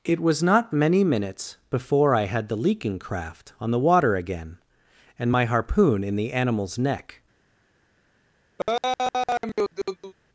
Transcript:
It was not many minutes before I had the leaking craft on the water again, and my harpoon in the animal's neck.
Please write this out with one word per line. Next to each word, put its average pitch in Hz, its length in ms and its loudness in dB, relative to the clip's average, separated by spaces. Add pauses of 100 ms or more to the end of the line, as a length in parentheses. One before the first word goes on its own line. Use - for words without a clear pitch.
It 165 160 0
was 160 220 2
not 202 320 2
many 156 300 4
minutes 104 540 -2 (120)
before 139 460 2
I 107 100 2
had 110 220 -4
the 110 100 -4
leaking 127 400 -2
craft 85 600 -10
on 110 100 -4
the 120 80 2
water 147 380 4
again, 87 420 -8 (640)
and 120 120 0
my 123 140 2
harpoon 117 640 2
in 101 100 -4
the 107 160 -2
animal's 120 480 -2
neck. 127 420 -4 (3250)